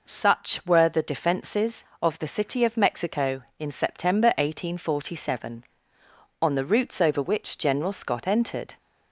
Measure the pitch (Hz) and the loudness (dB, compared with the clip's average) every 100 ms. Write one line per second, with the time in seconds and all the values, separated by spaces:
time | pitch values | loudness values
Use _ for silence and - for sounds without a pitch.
0 | - - 208 - - - 175 170 165 160 | -10 0 2 2 -2 -4 4 4 6 2
1 | 156 139 170 185 - 208 226 - - _ | -2 -2 0 0 -2 -2 -2 -4 -10 _
2 | 170 - 151 - 208 254 233 226 202 - | -2 -2 -6 -4 -2 0 0 2 0 0
3 | 170 - 135 135 - _ 151 - 147 - | -4 -2 -2 -2 -10 _ -6 -2 -4 0
4 | 175 202 226 - 147 156 170 175 - 147 | 0 4 4 2 -2 -2 -6 -4 -2 -2
5 | - 165 - 127 120 117 _ _ _ _ | -4 -6 -4 -4 -6 -12 _ _ _ _
6 | _ - _ _ 156 139 139 233 - - | _ -20 _ _ 0 2 2 0 0 2
7 | 165 143 135 202 - - 147 139 165 202 | 2 2 -2 -2 -4 -2 0 0 -2 -4
8 | - 120 180 220 233 123 - - _ _ | -4 -4 0 0 0 -4 -10 -16 _ _
9 | _ | _